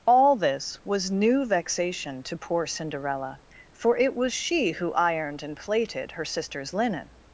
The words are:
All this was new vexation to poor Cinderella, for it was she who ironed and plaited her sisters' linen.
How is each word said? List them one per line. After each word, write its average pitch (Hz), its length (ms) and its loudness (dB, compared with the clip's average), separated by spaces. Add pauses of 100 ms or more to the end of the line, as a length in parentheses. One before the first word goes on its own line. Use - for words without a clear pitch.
All 262 280 8
this 147 480 -2
was 196 280 -2
new 233 340 4
vexation 175 760 -2
to - 120 -8
poor 170 320 -2
Cinderella, 139 760 -6 (280)
for - 280 0
it 254 180 2
was 247 160 0
she 269 400 0
who 170 220 -4
ironed 160 500 0
and 151 140 -8
plaited 208 540 -4
her 165 120 -8
sisters' 143 480 -6
linen. 196 400 -2 (220)